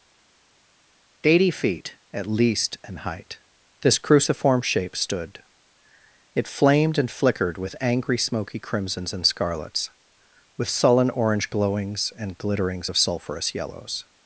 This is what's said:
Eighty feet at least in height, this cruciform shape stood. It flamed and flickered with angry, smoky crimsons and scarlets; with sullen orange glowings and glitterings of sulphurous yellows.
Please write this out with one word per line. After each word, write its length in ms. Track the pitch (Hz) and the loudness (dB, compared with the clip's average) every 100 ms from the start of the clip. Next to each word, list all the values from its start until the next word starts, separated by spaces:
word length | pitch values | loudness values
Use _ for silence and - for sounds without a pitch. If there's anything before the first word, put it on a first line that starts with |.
| _ _ _ _ _ _ _ _ _ _ _ _ | _ _ _ _ _ _ _ _ _ _ _ _
Eighty 280 | 151 170 190 | 4 6 4
feet 480 | - 123 82 - - _ | 2 -2 -2 -8 -18 _
at 120 | 101 98 | -6 -2
least 520 | 107 120 107 - - - | 2 4 2 -4 -8 -12
in 80 | 90 | -8
height, 420 | 90 82 - - _ _ _ _ | -6 -8 -12 -20 _ _ _ _
this 160 | 135 - | 2 2
cruciform 640 | - 147 - 135 139 127 | 4 4 4 0 2 2
shape 340 | - 101 92 - | 0 -2 -2 -6
stood. 480 | - 95 80 - _ _ _ _ _ _ _ _ _ | -4 -4 -6 -14 _ _ _ _ _ _ _ _ _
It 140 | - - | -6 -4
flamed 500 | - 139 147 156 151 | 4 6 6 4 2
and 140 | 123 | -2
flickered 460 | - 131 - 90 85 | 2 2 2 -2 -2
with 180 | 92 - | -8 -4
angry, 360 | 127 123 123 123 | 0 0 0 -2
smoky 400 | - 117 101 113 | -2 -4 -4 -8
crimsons 540 | - 107 95 - 90 | -4 -4 -4 -6 -6
and 140 | 95 87 | -2 -2
scarlets; 640 | - 87 80 78 - - _ _ _ _ _ _ - | 0 -2 -2 -6 -8 -8 _ _ _ _ _ _ -6
with 140 | 117 | -4
sullen 400 | - 135 123 127 | 2 4 6 4
orange 400 | 127 110 107 - | 2 0 0 -2
glowings 640 | 107 101 101 98 104 - - | 0 0 0 -4 -6 -8 -6
and 200 | 101 90 | -10 -6
glitterings 520 | 104 101 92 92 87 | -4 -2 -2 -4 -4
of 120 | 90 | -2
sulphurous 560 | - 85 - 78 - | -2 -2 -6 -6 -6
yellows. 500 | - 76 87 - - - _ | -6 -8 -10 -12 -12 -12 _